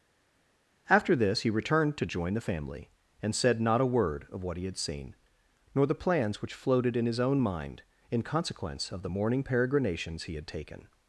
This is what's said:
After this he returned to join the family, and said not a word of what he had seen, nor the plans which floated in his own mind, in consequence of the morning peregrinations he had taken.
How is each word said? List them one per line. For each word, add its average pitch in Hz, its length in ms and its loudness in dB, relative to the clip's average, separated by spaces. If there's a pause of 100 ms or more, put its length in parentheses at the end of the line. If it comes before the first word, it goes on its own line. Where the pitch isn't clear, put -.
(880)
After 196 260 6
this 110 260 2
he 117 80 2
returned 147 480 2
to 107 80 0
join 87 280 -2
the 113 60 0
family, 73 520 -6 (320)
and 104 140 -2
said 117 240 2
not 113 220 4
a 131 40 4
word 101 460 2
of 104 100 -8
what 87 160 -6
he 90 80 -6
had 92 120 -6
seen, 71 380 -8 (580)
nor 139 120 4
the 147 80 -2
plans 143 480 0
which - 120 -8
floated 123 420 2
in 120 100 2
his 117 140 0
own 135 220 2
mind, 80 440 -2 (260)
in 117 120 0
consequence 104 680 -4
of 95 100 -8
the 92 80 -6
morning 110 360 0
peregrinations 123 800 0
he 82 120 -8
had 76 120 -10
taken. 73 400 -10 (200)